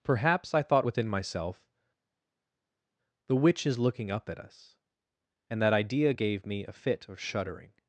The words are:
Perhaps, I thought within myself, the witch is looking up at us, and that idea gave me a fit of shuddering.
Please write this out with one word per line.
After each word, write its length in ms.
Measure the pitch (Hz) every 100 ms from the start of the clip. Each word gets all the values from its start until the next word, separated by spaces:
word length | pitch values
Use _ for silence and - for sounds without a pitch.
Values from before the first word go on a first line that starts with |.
Perhaps, 500 | - 123 151 180 -
I 100 | 151
thought 240 | 143 139
within 260 | 120 120 113
myself, 580 | 98 95 90 85 - _ _ _ _ _ _ _ _ _ _ _ _ _ _ _ _ -
the 100 | 131
witch 300 | 156 170 147
is 120 | 120
looking 320 | 123 - 104
up 180 | 104 -
at 100 | 85
us, 400 | 104 - - _ _ _ _ _ _ _ _
and 100 | 110
that 120 | 107
idea 400 | 107 104 131 147
gave 360 | 120 107 101 104
me 200 | 101 95
a 60 |
fit 360 | - 139 - -
of 100 | 92
shuddering. 540 | - 107 92 78 87 _